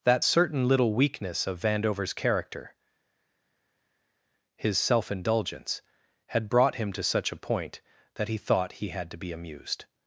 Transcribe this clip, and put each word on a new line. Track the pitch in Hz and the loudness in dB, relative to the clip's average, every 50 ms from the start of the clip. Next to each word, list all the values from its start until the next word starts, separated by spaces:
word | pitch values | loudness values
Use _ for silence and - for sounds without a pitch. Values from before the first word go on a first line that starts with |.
| _ | _
That | 123 123 127 - | 4 4 4 2
certain | - - 165 175 165 151 139 127 | 2 4 4 2 4 2 2 4
little | 123 135 127 123 113 107 | 4 6 6 4 4 4
weakness | 113 139 143 - - 107 92 85 - - | 4 2 2 2 -4 -6 -4 -4 -4 -4
of | 98 92 87 | -4 -4 0
Vandover's | - 110 107 104 104 107 104 98 98 87 - | 0 0 2 2 0 0 0 0 -4 -4 -4
character, | - - 123 110 92 - _ - 76 62 - _ _ _ _ _ _ _ _ _ _ _ _ _ _ _ _ _ _ _ _ _ _ _ _ _ _ _ _ _ _ _ _ _ _ _ _ _ | -2 0 0 0 0 -2 _ -12 -12 -12 -14 _ _ _ _ _ _ _ _ _ _ _ _ _ _ _ _ _ _ _ _ _ _ _ _ _ _ _ _ _ _ _ _ _ _ _ _ _
his | _ - 110 98 | _ 0 0 0
self | - - - 123 117 104 - | 2 2 2 2 2 2 -2
indulgence, | 101 95 87 110 110 113 101 - - 69 - - - - _ _ _ _ _ _ _ _ _ | -6 -4 0 0 0 0 0 -2 -8 -10 -10 -10 -10 -10 _ _ _ _ _ _ _ _ _
had | _ - 117 110 101 | _ -2 -2 -2 2
brought | 123 123 127 139 - | 4 4 4 4 2
him | - 110 101 92 | -2 -4 -4 -4
to | 101 92 | -4 -4
such | - - 107 - - | 0 0 0 0 -2
a | - | -8
point | 87 - - 117 95 85 76 - - _ _ _ _ _ _ _ | -8 -4 -2 -2 -2 -2 -6 -10 -16 _ _ _ _ _ _ _
that | - 107 101 | -6 -4 -4
he | 110 | -4
thought | 107 - - 117 95 92 92 - | -6 2 2 2 2 2 -2 -4
he | - 104 98 | -6 -6 -4
had | 82 95 87 82 | -4 -6 -6 -8
to | 85 | -8
be | 82 85 87 | -8 -8 -8
amused. | 85 82 85 82 76 71 67 - - - - _ _ _ _ | -6 -6 -8 -10 -10 -10 -8 -10 -10 -10 -10 _ _ _ _